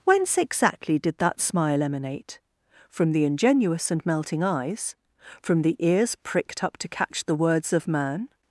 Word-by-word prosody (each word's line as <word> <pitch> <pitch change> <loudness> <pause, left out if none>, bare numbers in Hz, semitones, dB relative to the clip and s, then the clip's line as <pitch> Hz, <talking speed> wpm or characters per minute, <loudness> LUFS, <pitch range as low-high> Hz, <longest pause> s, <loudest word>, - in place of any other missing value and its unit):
Whence 380 -1 +4
exactly 170 - +2
did 160 +1 -3
that 175 0 +1
smile 150 -5 +2
emanate? 140 - -6 0.5
From 170 -3 +1
the 155 -1 +2
ingenuous 170 - +2
and 160 -2 -1
melting 160 0 -2
eyes? 185 - -2 0.5
From 170 -3 +2
the 160 +1 +2
ears 185 +8 +2
pricked - - -4
up - - -3
to - - -6
catch - - -3
the 165 - 0
words 165 0 +1
of 170 -3 0
man? 150 - -3
165 Hz, 160 wpm, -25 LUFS, 155-190 Hz, 0.5 s, Whence